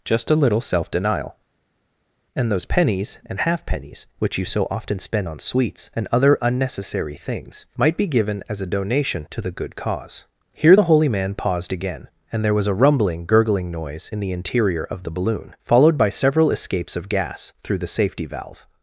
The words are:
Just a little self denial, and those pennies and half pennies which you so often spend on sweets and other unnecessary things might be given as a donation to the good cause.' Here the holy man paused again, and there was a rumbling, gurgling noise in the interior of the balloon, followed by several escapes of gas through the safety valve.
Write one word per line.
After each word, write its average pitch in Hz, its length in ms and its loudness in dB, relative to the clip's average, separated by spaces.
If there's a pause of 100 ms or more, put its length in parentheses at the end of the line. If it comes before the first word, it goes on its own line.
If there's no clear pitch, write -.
Just - 280 0
a 156 40 6
little 123 260 4
self - 280 0
denial, 92 460 -2 (1000)
and 120 140 0
those 95 140 0
pennies 107 640 0
and - 140 -8
half 170 240 -2
pennies - 420 -6 (120)
which - 200 -2
you 95 60 -2
so - 260 0
often 98 300 -4
spend 101 280 -2
on 78 120 -8
sweets - 580 -2
and 113 160 -2
other 139 300 6
unnecessary 120 760 -2
things 85 480 -10 (120)
might 143 200 2
be 208 100 0
given 104 440 0
as 107 100 -6
a 95 60 -2
donation 98 640 -2
to - 100 -6
the 95 120 -4
good 76 240 -8
cause.' - 480 -6 (280)
Here 175 240 8
the 202 100 8
holy 156 240 4
man 98 280 -2
paused 90 360 -2
again, 87 360 -6 (240)
and 110 120 -2
there 107 100 2
was 104 120 2
a 101 80 2
rumbling, 101 540 2
gurgling 107 420 2
noise 80 400 -8
in 107 120 -6
the 95 100 -2
interior 90 540 -2
of 90 180 -8
the 85 80 -6
balloon, 92 520 -4
followed 143 340 4
by 113 120 4
several 147 400 2
escapes - 480 -2
of 98 120 -6
gas - 420 -4 (140)
through 98 140 0
the 87 100 -4
safety 95 360 0
valve. 62 400 -12 (180)